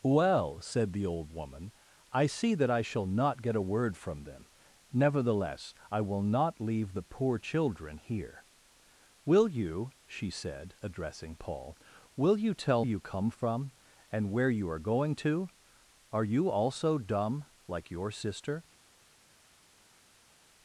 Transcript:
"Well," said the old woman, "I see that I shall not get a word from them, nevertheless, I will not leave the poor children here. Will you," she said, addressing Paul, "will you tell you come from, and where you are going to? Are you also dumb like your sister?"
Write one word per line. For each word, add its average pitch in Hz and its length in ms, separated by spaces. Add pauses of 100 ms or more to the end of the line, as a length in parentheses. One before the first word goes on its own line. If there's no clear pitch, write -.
"Well," 135 580
said 110 320
the 101 120
old 82 260
woman, 78 400 (400)
"I 131 140
see 226 300
that 135 160
I 117 100
shall 110 240
not 120 380
get 117 120
a 101 120
word 107 280
from 76 280
them, 71 240 (440)
nevertheless, 120 840 (160)
I 107 100
will 101 220
not 127 360
leave 110 340
the 107 100
poor 131 340
children 82 640
here. - 480 (760)
Will 202 220
you," 110 440 (160)
she - 240
said, 78 500
addressing 82 540
Paul, 71 420 (380)
"will 185 240
you 214 160
tell 120 280
you 113 180
come 98 320
from, 120 400 (400)
and 107 220
where 127 180
you 104 180
are 80 120
going 127 420
to? 160 240 (680)
Are 110 120
you 127 260
also 131 480
dumb 107 460 (240)
like 85 240
your 92 180
sister?" 143 540 (2000)